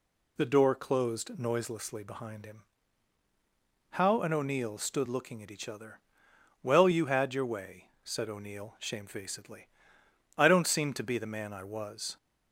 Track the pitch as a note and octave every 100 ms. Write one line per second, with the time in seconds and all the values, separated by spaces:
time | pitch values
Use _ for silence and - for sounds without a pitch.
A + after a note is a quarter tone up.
0 | _ _ _ - C3+ C#3 C3+ C3 - C3
1 | A#2+ A2+ - A3 A#2 A#2 A2+ G#2+ - A2
2 | G#2 G#2 A2+ G#2+ G#2 G#2+ _ _ _ _
3 | _ _ _ _ _ _ _ _ _ -
4 | F#3+ A3+ E3+ D#3 C#3 C#3 A#2 G#2 - D3
5 | A#2+ B2 - A2+ G2+ G2+ - G#2+ A2 -
6 | _ _ _ _ _ _ B2+ D3+ F#3 E3
7 | C#3 C3+ C3+ C3 B2+ G#2+ F#2+ F#2 _ _
8 | - - A2 G#2 G#2 G2+ G#2 - - A2
9 | G2+ G#2+ F#2+ - A2 G2+ - _ _ _
10 | _ _ _ - D3+ F#3 D#3+ - D3 B2+
11 | A2 A#2+ G#2+ G#2+ G#2 G2 G2 G#2+ G#2 G#2+
12 | - - _ _ _